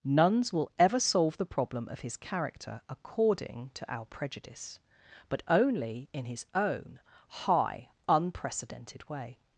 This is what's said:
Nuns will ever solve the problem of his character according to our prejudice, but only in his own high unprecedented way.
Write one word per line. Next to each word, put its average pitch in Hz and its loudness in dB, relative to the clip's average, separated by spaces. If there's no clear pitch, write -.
Nuns 175 4
will 156 -2
ever 190 6
solve 160 2
the 190 -2
problem 120 -4
of - -10
his - -8
character 139 -8
according 143 0
to - -10
our 117 -6
prejudice, - -10
but - -4
only 165 2
in 131 -4
his 120 -8
own 185 -2
high 120 0
unprecedented 135 -2
way. 123 -10